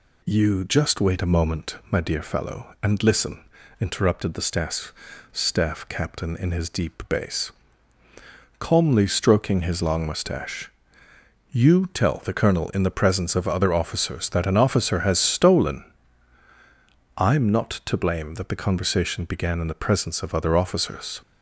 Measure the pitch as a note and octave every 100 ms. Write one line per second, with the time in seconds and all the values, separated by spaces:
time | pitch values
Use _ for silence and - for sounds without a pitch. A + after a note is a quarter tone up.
0 | _ _ - G#2+ G#2+ F#2+ F#2+ C#3 D3 -
1 | F#2+ F#2+ F2 E2+ D#2+ D#2 - - - F2+
2 | E2 D#2 - C#2+ - - - - G#2 G#2
3 | A2 G#2 - - _ - - _ F#2+ -
4 | F#2+ - F#2+ E2+ - F2 D#2+ - - -
5 | - - - - - - D#2+ D#2+ - -
6 | E2 - E2 F2 F#2 F2 E2 - E2 -
7 | - - - - - _ _ _ _ _
8 | _ - - - _ _ - E3+ E3 A2+
9 | G2 - - G#2+ - F#2+ E2+ E2 E2 D#2+
10 | D#2+ D#2 - - - - - _ _ -
11 | - - _ _ _ A#2+ C3+ F3+ F#3 -
12 | F#2+ B1 - - G#2+ F2+ - G2 F#2+ -
13 | G2+ F#2 E2+ F#2 F#2 F2 F#2+ E2+ E2 -
14 | - C2 - F2+ F2 G2 C3 B2 - -
15 | G2 F2+ - - F3+ F3+ D#2 C2+ - _
16 | _ _ _ _ _ _ _ _ _ _
17 | _ - F#2+ D3 A2 A2 - - - F#2
18 | F2+ E2+ D#2 E2 F#2 G2+ - F2+ - F#2+
19 | E2+ - E2+ F2+ E2+ E2+ E2 - - G2+
20 | - - F2 E2 E2 E2 F#2 - - -
21 | - - _ _